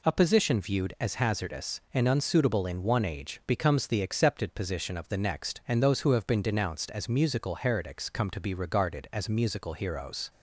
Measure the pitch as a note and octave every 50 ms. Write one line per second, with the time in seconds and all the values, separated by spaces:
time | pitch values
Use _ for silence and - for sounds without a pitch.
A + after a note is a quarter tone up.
0 | _ D#3+ - - F#3 D#3+ G#3 A3 - - C3 G#2 F2+ - G2 F#2+ F#2 F#2 - _
1 | - G#2 - - C3 A2+ G#2 - - - - - - - - - _ _ - C3+
2 | A#2+ B2 C3+ D3 - - - E3 C#3+ B2+ G#2+ G#2 F2+ F2+ F2 F2+ F2+ G#2+ A#2+ B2
3 | G#2+ F2 D2+ C#2+ C#2+ - - - _ - B2+ - - D#3 D3 C3+ - - A#2+ G#2
4 | F#2+ F#2 - - - D3 - - A2 F#2 _ - G2 F2+ F#2+ E2 - - F#2 E2+
5 | E2 _ G#2 G2 G2+ G2+ D#2+ - - - - - _ - A#2+ A#2 C3+ C#3 C#3 -
6 | - D3+ B2+ A2+ - - A#2+ G#2 F#2+ A2 G2+ G#2+ G2+ F2 D#2+ - - - - G#2+
7 | - - A#2 C3 D#3+ D3+ B2 A2+ - F#2+ E2+ - - B2+ A#2 G2 E2 - - -
8 | - - - - G#2+ F#2+ - F#2+ E2+ G2+ F#2 F2 F#2 E2 - G#2 F#2+ F2 D2+ C#2+
9 | - - - G#2+ F#2+ - G#2+ A2+ A#2+ G#2+ - G2+ - E2+ D#2+ - G2+ F#2 D#2+ C#2+
10 | C#2 C2 - - - - _ _